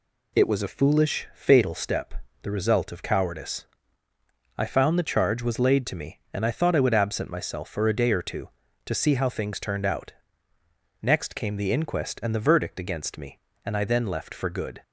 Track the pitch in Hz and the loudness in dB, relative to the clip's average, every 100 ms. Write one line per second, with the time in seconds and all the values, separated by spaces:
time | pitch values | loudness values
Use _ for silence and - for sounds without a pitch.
0 | _ _ _ 117 104 104 101 - 139 151 | _ _ _ 2 2 2 -2 2 2 4
1 | 151 - - - - 131 95 - - 82 | 2 -2 -8 -6 6 6 6 -4 -4 -4
2 | - - - _ 101 101 101 104 85 87 | -2 -6 -6 _ -6 -2 2 2 0 -10
3 | - 101 92 82 69 - _ _ _ _ | 0 0 0 -4 -10 -12 _ _ _ _
4 | _ _ _ _ _ - 113 131 139 175 | _ _ _ _ _ -6 0 2 4 2
5 | 165 - 92 120 120 113 123 139 127 90 | 0 2 2 0 -2 2 4 2 0 -8
6 | 76 - _ 98 113 - 175 165 127 110 | -10 -12 _ -4 -4 0 2 4 4 4
7 | 101 - - 87 - 78 73 - 110 107 | 2 -2 -6 -6 -6 -8 -6 0 0 2
8 | 120 95 - 80 64 _ _ _ - 113 | 2 0 -2 -8 -10 _ _ _ -6 0
9 | 151 131 131 - 104 104 - 101 98 80 | 2 2 0 -2 -6 -6 -4 -2 -2 -2
10 | - _ _ _ _ _ _ _ _ _ | -8 _ _ _ _ _ _ _ _ _
11 | 113 147 - - 110 101 101 127 165 82 | 0 0 -2 -6 -4 0 0 0 0 -2
12 | 78 - 113 110 117 165 82 - 90 82 | -4 -4 -2 0 4 2 2 -6 -6 -6
13 | - - 69 - _ _ - 104 104 120 | -6 -10 -12 -14 _ _ -4 -2 0 0
14 | 113 80 - - 90 92 76 62 _ | 0 -4 -6 -6 -4 -4 -6 -10 _